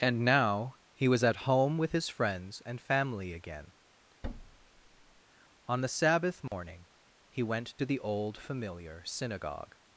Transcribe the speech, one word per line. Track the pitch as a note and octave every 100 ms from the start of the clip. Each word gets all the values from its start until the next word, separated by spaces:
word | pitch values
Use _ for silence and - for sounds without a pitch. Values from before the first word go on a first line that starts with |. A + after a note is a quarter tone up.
And | B2+ A#2
now | A#2+ C#3 A2+ G2+ B2+ - _
he | - C3
was | B2
at | A#2+ A2 C3+
home | C3 C#3 D#3+
with | D#3+
his | E3 -
friends | - A2 F#2 F#2+ -
and | - B2
family | - C#3 C#3 G#2+ F#2
again. | E2 E2+ D#2 D#2+ - _ _ _ _ - - - - - - - _ _ _ _ _ - _ -
On | B2
the | B2+
Sabbath | - D#3 E3 F3+ -
morning | C3 F#2+ E2+ F2 F2 _ _ _ _
he | -
went | A2+ A2+ B2 -
to | C3
the | C3+
old | G#2+ G#2 G#2+ G#2+
familiar | - C3 G#2+ F2 E2 E2 -
synagogue. | - B2+ G2+ D2+ D2 - - _